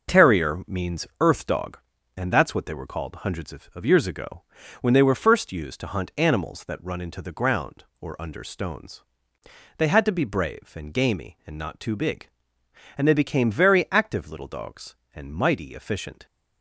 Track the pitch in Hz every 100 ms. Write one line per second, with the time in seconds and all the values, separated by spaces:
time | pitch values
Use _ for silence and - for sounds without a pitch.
0 | - 185 156 98 78 82 - 92 87 85
1 | - _ 165 - - 82 50 - _ _
2 | _ - 90 120 160 101 85 76 65 -
3 | 69 - 104 90 78 73 - 87 107 175
4 | 95 73 - - _ _ - - 123 131
5 | 135 127 220 226 - 90 69 - 85 98
6 | 90 - 165 113 50 - - 82 90 90
7 | 87 87 82 80 127 107 67 - _ _
8 | 82 - 80 76 - - 95 76 - -
9 | _ _ _ _ - - - - 156 202
10 | 214 175 117 101 80 - - 82 76 98
11 | 131 92 57 - - 78 78 - - 107
12 | 151 - - _ _ _ _ _ - -
13 | 143 147 139 143 117 107 190 190 - 196
14 | 214 95 76 78 69 64 55 - - _
15 | _ 82 69 78 143 156 65 - - 104
16 | - - - _ _ _